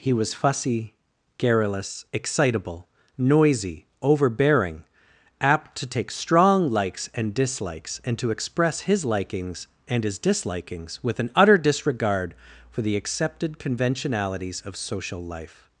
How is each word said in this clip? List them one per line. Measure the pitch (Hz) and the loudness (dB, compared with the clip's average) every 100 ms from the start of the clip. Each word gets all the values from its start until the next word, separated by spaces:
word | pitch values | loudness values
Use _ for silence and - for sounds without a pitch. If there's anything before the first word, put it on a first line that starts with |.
He | 131 | 2
was | 120 107 | 0 0
fussy, | - 143 139 135 113 110 _ _ _ _ - | 0 0 0 -2 -4 -6 _ _ _ _ -2
garrulous, | 127 113 104 98 - - - | 2 4 2 -2 -8 -14 -8
excitable, | - - - 139 113 92 87 - _ _ - | -8 -4 0 2 0 -6 -12 -16 _ _ -2
noisy, | 127 151 151 127 98 78 _ _ | 4 6 6 4 -2 -10 _ _
overbearing, | 139 151 135 113 139 143 90 80 - _ _ _ _ _ | 2 4 4 4 4 4 2 -6 -16 _ _ _ _ _
apt | 135 151 - - | 2 2 0 -12
to | |
take | 127 127 - | -4 -4 -4
strong | - - 165 190 196 160 | -8 2 6 6 4 2
likes | 107 95 - - | 0 -2 -6 -8
and | - 110 | -4 -2
dislikes | 101 131 - 92 80 - - | 0 -2 -2 -8 -8 -12 -8
and | 127 117 | -6 -4
to | 120 | -4
express | 110 - - 170 - | -4 -4 0 0 0
his | - 202 | -2 -2
likings | 143 104 92 98 90 87 - _ - | 0 -2 -2 -6 -6 -10 -14 _ -4
and | 123 | -2
his | 107 98 | -2 -2
dislikings | 185 202 - 90 - 87 82 - | 0 0 -2 -8 -8 -12 -12 -6
with | 123 110 | -4 -4
an | 117 | -2
utter | - 208 | 4 6
disregard | 196 147 143 151 123 107 98 87 - - - - | 6 4 2 -2 0 0 0 -4 -10 -20 -20 -10
for | - | -4
the | 107 | -2
accepted | 101 - - 156 - 165 156 | -2 -4 -4 -4 -2 -8 -6
conventionalities | 147 120 127 131 147 113 98 95 92 90 | -4 0 0 0 -2 -2 -2 -4 -6 -8
of | - | -12
social | - - 101 - 92 | -12 -8 -6 -6 -8
life. | 85 82 80 - _ _ | -8 -10 -12 -18 _ _